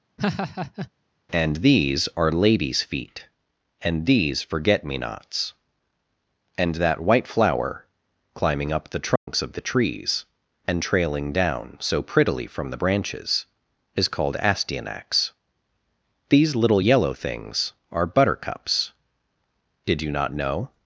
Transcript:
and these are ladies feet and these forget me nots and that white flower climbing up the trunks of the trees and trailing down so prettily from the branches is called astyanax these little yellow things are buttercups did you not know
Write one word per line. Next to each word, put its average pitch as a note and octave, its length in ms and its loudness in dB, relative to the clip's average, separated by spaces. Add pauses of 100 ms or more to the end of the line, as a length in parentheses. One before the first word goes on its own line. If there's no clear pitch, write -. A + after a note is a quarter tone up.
(1300)
and D#2+ 240 0
these E2 600 2
are D#2+ 160 2
ladies E2+ 500 2
feet - 440 -10 (560)
and D#2+ 220 0
these E2+ 380 2
forget E2 420 0
me C#2 140 -4
nots - 560 -8 (1040)
and F2 180 0
that E2 240 0
white G#2+ 280 2
flower C#2+ 580 0 (480)
climbing D2 380 0
up D#2 180 -4
the - 80 -6
trunks - 420 -2
of C2 120 -8
the - 80 -8
trees - 640 -2 (420)
and F2 160 0
trailing D2 500 0
down C#2+ 460 -2
so - 240 -2
prettily C#2+ 440 2
from C#2+ 240 -8
the B1 60 -8
branches - 680 -2 (500)
is F#2 140 0
called D2 280 -2
astyanax - 960 -2 (1000)
these D3 240 4
little A2 260 4
yellow F#2+ 340 4
things A1+ 600 -8 (180)
are F2 160 0
buttercups - 840 0 (920)
did E2 160 0
you D2+ 100 -4
not C#2 220 -4
know D2 360 -4 (180)